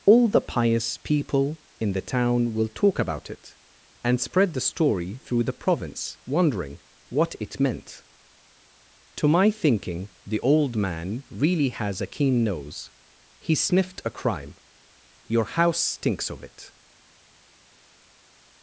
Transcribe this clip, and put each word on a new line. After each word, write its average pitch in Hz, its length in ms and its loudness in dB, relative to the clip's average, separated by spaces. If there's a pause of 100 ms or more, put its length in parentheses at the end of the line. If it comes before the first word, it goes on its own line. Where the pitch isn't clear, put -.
All 233 220 8
the 160 140 2
pious 117 560 0
people 143 640 0 (200)
in 104 140 0
the 92 80 -2
town 123 520 0
will 110 160 0
talk - 280 2
about 82 320 -4
it - 260 -16 (480)
and 123 160 2
spread 185 340 0
the 131 80 -4
story 104 560 0
through 120 260 -2
the 117 100 -2
province, - 720 -4
wondering 120 560 -2 (280)
what 151 300 -2
it - 200 -8
meant. 135 420 -2 (1160)
To 147 100 0
my 185 240 4
thinking 98 600 -2 (140)
the 104 140 -2
old 139 380 2
man 95 520 -2
really 143 420 0
has 101 300 -4
a - 60 -2
keen 127 380 2
nose; 73 460 -6 (500)
he 160 160 0
sniffed - 480 -2
a 117 60 -2
crime. 78 440 -4 (720)
Your 113 160 2
house 170 360 0
stinks - 520 -4
of 73 140 -10
it." - 260 -20 (1900)